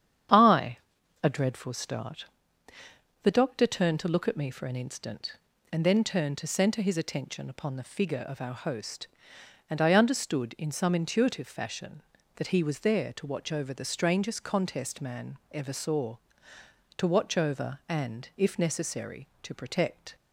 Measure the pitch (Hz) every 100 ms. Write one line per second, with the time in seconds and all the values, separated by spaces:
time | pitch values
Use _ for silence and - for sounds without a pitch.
0 | _ _ - 202 226 160 117 123 _ _
1 | _ _ 160 139 131 - 127 127 - 120
2 | 117 - - _ _ _ - - - _
3 | _ _ 208 240 262 - 233 - 175 156
4 | - 175 - - 139 - 135 127 131 -
5 | 117 107 - - _ _ _ 160 165 208
6 | 214 196 147 143 156 - 196 220 196 165
7 | - 147 135 - 135 - 147 131 127 -
8 | 190 135 - 139 123 123 170 117 - -
9 | - _ - - - - _ 151 160 196
10 | 233 277 - 143 120 - 151 - 180 175
11 | 165 - 254 - 135 - 113 - - 151
12 | _ _ _ - 147 185 151 143 214 214
13 | 120 - 143 139 - 156 135 131 - -
14 | 170 185 208 - - 202 185 139 131 -
15 | 135 120 123 139 _ 151 131 - - 151
16 | 117 117 _ _ - - - _ _ -
17 | 180 185 - 180 151 139 123 139 - 160
18 | 127 113 - - 190 - 165 - 160 123
19 | 107 - 139 _ - - 131 - 165 -
20 | - - _